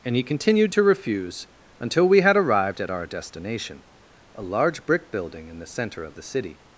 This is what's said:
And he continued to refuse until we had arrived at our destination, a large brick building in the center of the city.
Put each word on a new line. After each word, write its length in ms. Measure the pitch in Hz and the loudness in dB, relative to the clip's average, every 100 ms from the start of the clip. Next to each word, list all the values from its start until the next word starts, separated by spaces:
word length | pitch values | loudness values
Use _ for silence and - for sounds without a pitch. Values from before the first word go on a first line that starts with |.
And 120 | 127 | 0
he 80 | 120 | -2
continued 500 | 127 151 - 220 214 | 0 0 4 4 4
to 100 | 202 | 4
refuse 640 | 202 190 - 101 90 - - _ - - | 4 4 0 -2 -4 -10 -16 _ -20 -10
until 280 | 120 160 180 | -2 2 6
we 140 | 196 | 6
had 160 | 185 202 | 6 4
arrived 440 | 165 104 95 95 | 4 2 2 -4
at 100 | 92 | -6
our 160 | 90 85 | -6 -6
destination, 760 | 90 - - 92 113 - 71 - _ - - - | -10 -10 -12 -8 -8 -8 -14 -20 _ -20 -20 -20
a 80 | - | -12
large 420 | 95 104 156 156 | -6 0 0 -2
brick 260 | - 165 - | -2 -2 0
building 380 | 104 85 80 80 | -8 -6 -12 -14
in 100 | 82 | -14
the 80 | 82 | -10
center 360 | - 110 - | -8 -8 -8
of 120 | 80 | -12
the 80 | 76 | -14
city. 360 | - 135 95 - _ | -6 -6 -6 -16 _